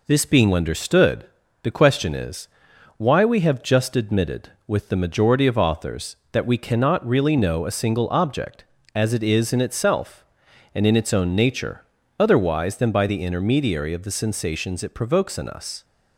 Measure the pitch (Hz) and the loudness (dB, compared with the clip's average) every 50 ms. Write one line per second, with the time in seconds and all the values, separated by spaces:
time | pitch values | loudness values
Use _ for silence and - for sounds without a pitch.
0 | _ - 147 147 - - 151 135 110 101 92 87 82 80 80 - - - - 185 | _ 2 2 2 2 4 4 6 6 6 4 2 0 -2 -4 -6 -4 0 4 4
1 | 170 85 64 53 - _ _ _ _ _ _ _ - 117 - - 156 143 135 - | 4 4 2 -4 -12 _ _ _ _ _ _ _ -8 -8 2 4 4 4 4 2
2 | - 87 73 65 62 62 - - - _ _ _ _ _ _ _ - - _ _ | -4 -4 -4 -4 -8 -8 -12 -14 -16 _ _ _ _ _ _ _ -20 -20 _ _
3 | 107 120 147 175 214 233 240 214 165 165 139 123 - - 127 127 123 - - 131 | 0 2 2 4 2 2 2 2 2 0 0 -2 0 2 2 2 2 0 -4 -4
4 | 110 104 110 98 87 71 65 60 - - _ _ _ - 107 101 - _ 104 92 | -2 0 0 0 0 -2 -4 -10 -12 -18 _ _ _ -4 -4 -4 -2 _ -2 -2
5 | 90 85 80 - 107 113 123 131 139 131 113 113 90 80 78 - - 65 57 - | -2 -2 0 2 4 4 4 4 2 2 2 2 0 0 0 -2 -6 -10 -10 -10
6 | - - - _ _ _ - 113 - 117 123 117 - - 120 113 127 143 175 - | -12 -14 -16 _ _ _ -2 -2 0 0 -2 -2 -2 -2 -2 0 2 0 0 -2
7 | - 120 123 135 139 151 156 139 104 85 80 82 85 101 - - - 113 113 120 | -2 -2 0 0 2 2 2 2 2 2 0 -2 -4 -6 -6 -4 -2 -2 0 0
8 | 117 - - 151 180 143 - - - - _ - _ _ _ _ _ _ _ 107 | -2 0 0 -2 -2 -2 -4 -8 -8 -8 _ -20 _ _ _ _ _ _ _ -2
9 | 110 113 120 113 107 107 107 113 117 117 - 123 127 120 - - - 202 175 - | 0 0 0 0 0 2 2 2 2 0 0 0 -2 -2 -4 0 0 0 0 0
10 | - - - _ _ _ _ _ _ _ _ - _ _ _ 101 104 107 110 113 | -4 -10 -16 _ _ _ _ _ _ _ _ -20 _ _ _ 2 2 4 4 2
11 | 110 - 113 98 90 87 90 101 117 131 127 - - 55 50 - _ _ _ _ | 2 2 0 0 0 0 2 2 2 0 0 -4 -8 -8 -10 -12 _ _ _ _
12 | _ _ _ - 202 220 196 123 92 85 78 80 85 95 98 - 123 117 101 104 | _ _ _ -2 2 4 4 4 4 0 0 -2 -2 -4 -2 -2 -2 0 2 0
13 | 101 101 104 82 90 90 90 87 95 107 131 151 143 113 85 73 73 78 85 85 | 0 0 -2 -4 -4 -4 -4 -2 0 0 0 0 0 -2 -2 -2 -4 -6 -6 -6
14 | 92 101 - - 117 110 107 - - 85 80 - - 95 92 90 - 92 _ - | -8 -8 -6 -4 -4 -4 -4 -4 -6 -6 -6 -6 -6 -8 -8 -8 -8 -10 _ -8
15 | 120 117 156 190 190 - - - 71 55 50 - - - - - _ _ _ _ | -4 0 0 -2 -2 -2 -8 -10 -10 -10 -12 -12 -14 -14 -14 -14 _ _ _ _
16 | _ _ _ | _ _ _